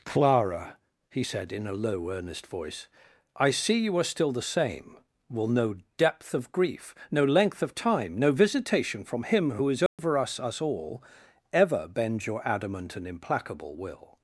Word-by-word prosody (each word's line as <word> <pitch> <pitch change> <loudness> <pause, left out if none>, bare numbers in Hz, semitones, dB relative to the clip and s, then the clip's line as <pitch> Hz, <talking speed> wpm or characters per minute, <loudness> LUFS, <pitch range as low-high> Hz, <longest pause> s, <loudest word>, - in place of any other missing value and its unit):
"Clara," 120 -11 +3 0.3
he - - -2
said - - -5
in 105 0 -6
a 100 0 -6
low, 95 -6 -3
earnest 90 -4 -8
voice, - - -9 0.5
"I 140 +1 +5
see 215 - +3
you 205 -5 +1
are 170 - +1
still 155 -4 +1
the 120 -2 -3
same. - - -2 0.3
Will 110 -2 -2
no 115 -3 +2 0.2
depth 160 -1 +2
of 125 -2 -3
grief, 185 -1 -1 0.2
no 145 -1 +4
length 185 +8 +4
of - - -2
time, 150 - 0
no 145 +3 +5
visitation 205 - +2
from 120 -1 -5
Him 180 - +2
who 135 +2 0
is 135 +2 0
over 165 -4 +1
us 130 -5 -1
us 120 +4 -5
all, 80 - -4 0.5
ever - - +4
bend 110 +3 -2
your 110 0 -5
adamant 100 -4 -4
and 90 -3 -9
implacable 85 -2 -6
will?" - - -13
125 Hz, 175 wpm, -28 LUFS, 100-160 Hz, 0.5 s, I